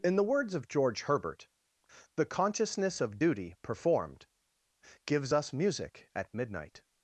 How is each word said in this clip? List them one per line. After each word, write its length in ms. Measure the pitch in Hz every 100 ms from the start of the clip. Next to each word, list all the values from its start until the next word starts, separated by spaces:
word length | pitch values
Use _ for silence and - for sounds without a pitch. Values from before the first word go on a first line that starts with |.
In 120 | 180
the 80 | 190
words 300 | 202 277 233
of 120 | 175 -
George 340 | 147 131 107
Herbert, 440 | - 143 82 - - _ _ _ _ - -
the 100 | -
consciousness 760 | 151 - 196 208 214 - 190 -
of 180 | 117 104
duty 380 | 165 104 85 85
performed" 640 | - - 170 143 80 65 - _ _ _ _ _ - - -
gives 280 | 147 135
us 200 | 147 147
music 560 | 135 196 139 85 - -
at 180 | - 95
midnight." 520 | 110 120 92 76 - _ _